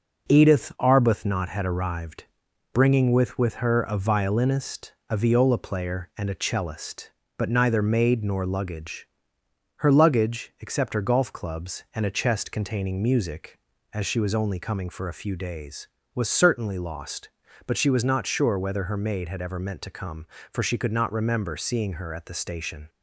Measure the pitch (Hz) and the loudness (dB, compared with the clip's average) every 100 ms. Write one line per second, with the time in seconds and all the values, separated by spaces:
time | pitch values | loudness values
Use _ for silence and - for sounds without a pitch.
0 | _ _ - 147 151 143 - - 127 131 | _ _ 4 8 8 6 2 0 6 6
1 | 117 107 101 95 90 104 92 90 92 85 | 6 2 0 -2 -2 -2 -2 0 -2 -4
2 | 82 - - _ _ _ _ 120 135 135 | -8 -12 -20 _ _ _ _ 4 4 6
3 | 127 123 123 - 117 - 123 117 - 104 | 4 4 2 0 -2 0 0 0 0 -2
4 | 101 104 98 107 127 135 - - - _ | 0 0 2 2 2 0 -4 -12 -16 _
5 | _ 104 117 117 131 117 - 92 90 92 | _ 0 4 4 4 2 -2 -4 -2 -4
6 | 87 - 101 95 - 110 85 80 - - | -6 -6 -4 -4 -2 -2 -4 -8 -12 -14
7 | - _ _ - 139 120 123 110 104 113 | -18 _ _ -6 0 2 4 2 2 2
8 | 120 120 104 95 92 95 92 80 80 - | 2 2 0 -2 -2 -2 -4 -8 -12 -16
9 | - _ _ _ _ _ _ _ 147 139 | -18 _ _ _ _ _ _ _ 4 6
10 | 160 123 110 117 - _ 107 - 131 107 | 6 4 0 -2 -14 _ -8 -4 -2 -2
11 | 104 123 127 - 87 80 87 - - 113 | 0 0 0 -6 -8 -6 -8 -12 -10 -4
12 | 104 - 127 110 - - 101 107 95 92 | -2 0 0 -2 -4 -6 -4 -2 -2 0
13 | 113 131 90 78 - _ _ _ _ 107 | 2 2 0 -8 -14 _ _ _ _ -6
14 | 98 120 104 110 107 92 - 101 90 - | -2 0 0 0 0 -4 -4 -4 -4 -6
15 | 90 - 104 90 90 82 71 - - _ | -8 -6 -6 -6 -6 -8 -10 -14 -16 _
16 | _ 127 120 - 180 131 110 92 87 73 | _ -4 -2 4 4 4 -4 -4 -6 -8
17 | 73 - - _ _ - - 120 143 127 | -10 -12 -14 _ _ -18 -4 0 2 2
18 | 123 131 - - 135 98 95 98 87 101 | 2 0 -2 0 0 2 -2 -2 -2 -2
19 | 107 98 87 92 90 90 95 90 - - | -2 -4 -4 -6 -6 -4 -6 -8 -12 -10
20 | 92 78 80 - - - 113 117 117 113 | -10 -10 -14 -20 -8 -4 -2 -2 -2 0
21 | 117 110 110 117 90 76 - 120 101 82 | 0 0 0 -2 -2 -4 -4 -2 -2 -4
22 | 85 80 - 85 - 85 - 78 76 _ | -8 -10 -10 -10 -6 -6 -8 -10 -16 _